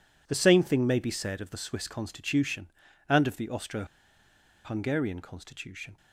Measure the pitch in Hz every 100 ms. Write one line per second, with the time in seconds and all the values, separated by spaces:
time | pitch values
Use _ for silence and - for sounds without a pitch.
0 | _ _ _ 143 185 180 175 135 123 127
1 | 117 - 104 95 104 - - 123 - -
2 | 107 - - 143 143 - 92 _ - _
3 | - 147 131 - 110 117 - 110 92 _
4 | _ _ _ _ _ _ - 107 110 151
5 | 120 90 - 87 - - - 98 - 98
6 | _